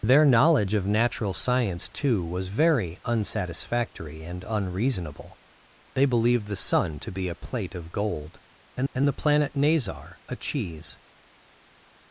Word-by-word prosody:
Their 135 Hz, +7 st, +6 dB
knowledge 130 Hz, -, +5 dB
of 100 Hz, -3 st, 0 dB
natural 110 Hz, -1 st, +1 dB
science 120 Hz, -9 st, +1 dB
too, 120 Hz, -11 st, 0 dB
was 90 Hz, +3 st, -4 dB
very 110 Hz, -, +1 dB
unsatisfactory 95 Hz, -6 st, -2 dB
and 90 Hz, +2 st, -8 dB
unreasonable; 95 Hz, -, -2 dB, 0.6 s
they 135 Hz, -, +4 dB
believed 120 Hz, -3 st, +2 dB
the 105 Hz, -, -3 dB
sun 80 Hz, -5 st, +2 dB
to -, -, -6 dB
be 95 Hz, -1 st, -3 dB
a 85 Hz, -, -4 dB
plate 100 Hz, -3 st, -6 dB
of 85 Hz, -2 st, -8 dB
gold, 95 Hz, -8 st, -4 dB, 0.4 s
and 135 Hz, +2 st, -1 dB
and 135 Hz, +3 st, +1 dB
the 140 Hz, -, +3 dB
planet 150 Hz, 0 st, +1 dB
Nazar, 110 Hz, -, 0 dB
a 125 Hz, -, -4 dB
cheese. 85 Hz, -, -3 dB
105 Hz, 140 wpm, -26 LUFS, 90-125 Hz, 0.6 s, Their